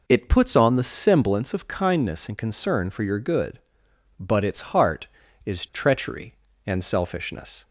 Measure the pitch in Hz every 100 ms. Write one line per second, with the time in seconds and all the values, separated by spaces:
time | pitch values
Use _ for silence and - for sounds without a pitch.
0 | _ 127 - 254 240 139 113 127 123 -
1 | - 175 101 101 131 202 - - 190 175
2 | 110 80 - 104 113 104 202 135 90 -
3 | 101 104 131 160 78 - _ _ _ _
4 | _ _ 95 104 101 - - 190 104 78
5 | - _ _ _ - 92 - - 143 135
6 | - - - _ _ _ - 92 - 98
7 | 87 - - - - - _